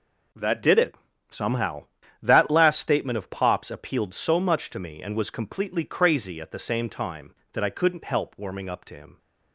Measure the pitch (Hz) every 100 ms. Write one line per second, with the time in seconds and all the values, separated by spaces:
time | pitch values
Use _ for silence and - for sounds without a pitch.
0 | _ _ _ 107 104 - 147 - 85 _
1 | _ _ _ - 107 123 95 73 - _
2 | _ _ 107 135 151 151 160 - - 147
3 | 135 117 - - 123 104 - 104 - 131
4 | 101 - - 170 190 160 - 110 85 78
5 | 95 107 104 - 107 - 202 175 151 -
6 | 175 147 98 80 80 101 - 117 117 -
7 | 104 78 71 _ _ - 101 - 180 175
8 | - 120 87 - 101 95 95 90 - 78
9 | 73 80 _ _ _